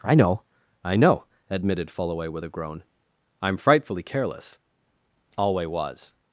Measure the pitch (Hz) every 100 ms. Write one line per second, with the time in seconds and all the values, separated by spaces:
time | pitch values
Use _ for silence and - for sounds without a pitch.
0 | 98 156 92 92 _ _ _ _ 90 98
1 | 165 - _ _ _ 98 98 90 80 -
2 | 87 82 82 80 82 85 80 80 _ _
3 | _ _ _ _ 95 95 - 151 - 90
4 | - 139 110 - - - _ _ _ _
5 | _ _ _ - 101 92 82 82 73 62
6 | - _ _